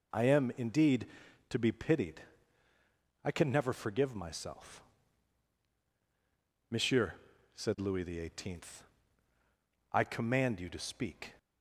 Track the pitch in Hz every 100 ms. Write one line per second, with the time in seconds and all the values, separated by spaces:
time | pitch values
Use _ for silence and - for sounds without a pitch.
0 | _ 104 123 147 123 117 117 151 156 127
1 | 104 - - _ _ 120 110 - - 156
2 | 87 - - _ _ _ _ _ _ _
3 | _ _ 147 - 151 147 127 117 113 104
4 | 139 110 85 80 85 69 - - - _
5 | _ _ _ _ _ _ _ _ _ _
6 | _ _ _ _ _ _ _ 113 - 131
7 | 98 - - _ _ - - 101 98 95
8 | 87 85 82 - 101 85 - - - _
9 | _ _ _ _ _ _ _ _ _ 107
10 | 113 - 117 127 131 95 90 - - -
11 | 107 - - - _ _